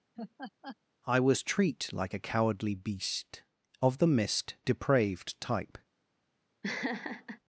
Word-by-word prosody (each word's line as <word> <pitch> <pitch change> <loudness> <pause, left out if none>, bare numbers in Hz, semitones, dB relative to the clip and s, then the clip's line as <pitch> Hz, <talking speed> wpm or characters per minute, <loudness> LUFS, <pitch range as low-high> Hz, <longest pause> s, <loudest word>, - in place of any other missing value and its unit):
I 125 0 +4
was 130 0 +5
treat 195 -8 0
like 95 0 -4
a 100 - -4
cowardly 110 -1 0
beast 95 0 -4 0.4
of 130 +1 +3
the 170 - +6
mist 115 -10 +2
depraved 110 -10 +1
type. - - -4
110 Hz, 95 wpm, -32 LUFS, 100-130 Hz, 0.4 s, the